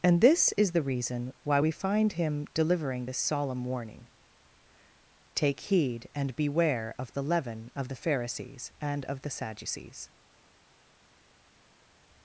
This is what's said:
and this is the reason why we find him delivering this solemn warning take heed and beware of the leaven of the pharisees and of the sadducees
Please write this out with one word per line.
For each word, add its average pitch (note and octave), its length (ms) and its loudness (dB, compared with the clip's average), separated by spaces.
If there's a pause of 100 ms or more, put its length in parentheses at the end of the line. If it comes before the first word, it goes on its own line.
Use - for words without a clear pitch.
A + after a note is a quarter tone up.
and F3 160 6
this C#4 340 8
is G3 180 2
the E3 100 2
reason B2 520 -2 (100)
why C#3+ 160 2
we D#3 120 4
find G#3 440 0
him D3+ 400 0
delivering D#3 520 0
this B2+ 140 -6
solemn C3+ 480 -2
warning A#2+ 440 -6 (1200)
take C#3+ 260 0
heed C3 540 0
and C#3 220 -2
beware C#3+ 640 0
of C3 140 -8
the C#3 100 -2
leaven B2+ 520 -2
of C3 120 -4
the C3 80 -6
pharisees A#2+ 840 -4
and D3 260 -2
of C#3 180 -6
the C#3+ 80 -4
sadducees - 800 -10 (2250)